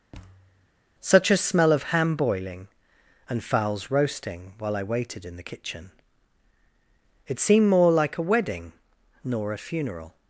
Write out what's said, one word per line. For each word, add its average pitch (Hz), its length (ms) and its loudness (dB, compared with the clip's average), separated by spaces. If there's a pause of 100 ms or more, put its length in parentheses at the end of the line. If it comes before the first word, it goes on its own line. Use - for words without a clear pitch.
(1000)
Such - 280 4
a 202 80 4
smell 165 360 4
of 143 100 2
ham 165 320 0
boiling 95 540 -4 (600)
and 117 140 -4
fowls 107 480 -2
roasting 95 680 -4
while 107 180 -4
I 101 80 -4
waited 107 440 -6
in 87 100 -12
the 90 60 -14
kitchen; - 500 -14 (1400)
it 127 100 -4
seemed 208 300 4
more 180 240 6
like 156 240 2
a 175 60 -4
wedding 151 500 -2 (500)
nor 110 300 -4
a 104 60 -6
funeral. 95 560 -8 (160)